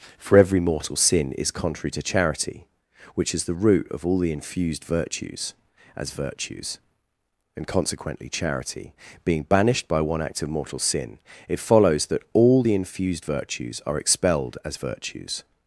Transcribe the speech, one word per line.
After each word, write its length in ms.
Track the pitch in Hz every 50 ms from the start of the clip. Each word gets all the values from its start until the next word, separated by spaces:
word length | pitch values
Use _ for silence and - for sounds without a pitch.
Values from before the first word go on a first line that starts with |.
| - - -
For 200 | _ - - 101
every 220 | 98 98 90 95 92
mortal 360 | 87 87 80 76 - - 73
sin 380 | - - - 92 85 73 67 -
is 180 | - - -
contrary 400 | - - - 85 78 - - 71
to 100 | - 76
charity, 640 | 73 - - 98 90 78 73 - - - - - - _ _ _ _ _ _ _ - - _
which 180 | - 85 - -
is 100 | 82 -
the 80 | - 87
root 340 | 85 101 110 98 85 - -
of 140 | - - 85
all 140 | 87 95 92
the 120 | 87 82
infused 520 | 78 73 - - - 92 90 82 76 - -
virtues, 720 | - 82 85 71 - - - - - - - - - - _ _ _ _ _ - - _
as 160 | - 67 69
virtues; 680 | - - 71 65 - - - - - - - - - - _ _ _ _ _ _ _ _ _ _ _ _ _ _ _
and 120 | - 78
consequently, 600 | - - 95 80 - - - - - 67 - - -
charity 640 | - - 90 78 69 65 67 - - - 50 - _ _ - - - - _
being 200 | 90 82 78 71
banished 440 | _ 95 95 104 117 123 - -
by 140 | _ 82 78
one 220 | 78 76 80 80 80
act 180 | 69 - -
of 80 | 80 73
mortal 300 | 78 78 69 - - 67
sin, 400 | - - - 78 64 55 53 - _ - - - -
it 120 | - 87 85
follows 480 | - - 117 110 104 87 76 76 -
that 160 | - 80 - _ _ _
all 300 | 107 117 123 131 131
the 140 | 120 117 104
infused 500 | 95 92 - - - 92 92 85 80 -
virtues 560 | - 73 67 - - - - 60 58 57 - -
are 140 | - 76 -
expelled 580 | - - - - - 90 85 73 65 60 - - _
as 140 | 73 71
virtues. 680 | - - 64 55 - - - - - 50 - - - - _ _ _ _